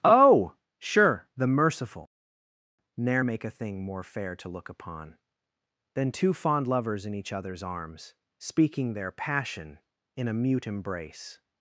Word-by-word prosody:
Oh! 265 +5 +9 0.2
sure 210 -2 +4
the 130 -1 0
merciful 135 -3 +1 0.9
Ne'er 125 +2 +1
make 115 -3 -3
a 110 - -6
thing 105 -7 -9
more 95 -1 -8
fair 95 -3 -8
to 90 - -13
look 90 0 -12
upon, 80 -1 -14 0.8
Than 135 -1 0
two 185 +7 +1
fond 150 -6 0
lovers 115 -5 -2
in 105 -1 -7
each 100 +1 -9
other's 95 -1 -8
arms, 85 -3 -10 0.2
Speaking 140 -6 0
their 95 -3 -6
passion 120 - -5 0.4
in 125 -2 -4
a 110 - -3
mute 125 +2 0
embrace. 95 -6 -9
110 Hz, 145 wpm, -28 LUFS, 95-130 Hz, 0.9 s, Oh